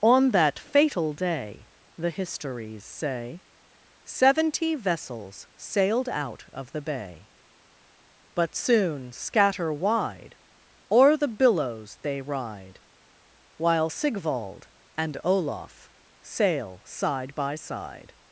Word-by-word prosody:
On 260 Hz, +3 st, +7 dB
that 160 Hz, -, +4 dB
fatal 285 Hz, -, +3 dB
day, 150 Hz, -, -4 dB, 0.3 s
The 170 Hz, +1 st, -2 dB
histories 125 Hz, -, -7 dB
say, 130 Hz, +4 st, -6 dB, 0.6 s
Seventy 315 Hz, +4 st, +3 dB
vessels 150 Hz, -, -4 dB
Sailed 220 Hz, +5 st, +1 dB
out 150 Hz, -, -5 dB
of 135 Hz, -1 st, -11 dB
the 155 Hz, -, -5 dB
bay. 125 Hz, -, -7 dB, 1.0 s
But 170 Hz, -2 st, 0 dB
soon 165 Hz, -, +2 dB
scatter 195 Hz, -, +2 dB
wide 200 Hz, +10 st, -2 dB, 0.5 s
O'er 275 Hz, +5 st, +9 dB
the 295 Hz, -1 st, +1 dB
billows 155 Hz, -, +1 dB
they 140 Hz, -2 st, -3 dB
ride, 115 Hz, -9 st, -7 dB, 0.8 s
While 165 Hz, -1 st, +2 dB
Sigvald 160 Hz, -, -3 dB, 0.3 s
and 160 Hz, -2 st, -2 dB
Olaf 180 Hz, -4 st, -2 dB, 0.3 s
Sail 140 Hz, -, -1 dB
side 135 Hz, 0 st, -3 dB
by 145 Hz, 0 st, -2 dB
side. 155 Hz, -, -10 dB
160 Hz, 100 wpm, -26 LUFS, 130-205 Hz, 1.0 s, O'er